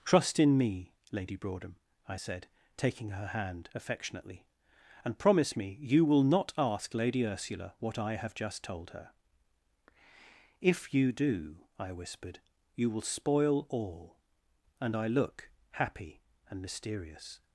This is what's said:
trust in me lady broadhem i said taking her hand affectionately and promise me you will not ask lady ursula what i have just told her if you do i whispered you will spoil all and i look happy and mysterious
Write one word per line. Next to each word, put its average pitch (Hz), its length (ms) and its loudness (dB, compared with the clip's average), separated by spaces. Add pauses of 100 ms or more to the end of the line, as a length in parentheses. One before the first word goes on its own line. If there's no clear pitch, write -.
trust - 360 4
in 143 180 8
me 101 360 0 (180)
lady 95 240 -4
broadhem 92 420 -8 (300)
i 95 100 -6
said 92 320 -8 (280)
taking 117 340 -2
her 98 180 -6
hand 92 460 -6
affectionately - 720 -10 (580)
and 120 140 -4
promise 190 380 4
me 98 240 -6
you 147 240 6
will 147 180 6
not 151 340 4
ask 113 380 -2
lady 120 320 0
ursula 92 520 -6
what 113 200 -4
i 107 180 -4
have 113 180 -8
just - 280 -6
told 87 280 -10
her 82 200 -14 (1500)
if 185 340 2
you 135 180 4
do 90 540 -2 (120)
i 92 140 -6
whispered 87 480 -12 (340)
you 120 160 0
will 110 120 -4
spoil 147 680 2
all 90 480 -6 (640)
and 113 160 -2
i 110 120 -2
look 117 440 -2 (220)
happy - 500 -6 (260)
and 95 140 -10
mysterious 92 800 -10 (140)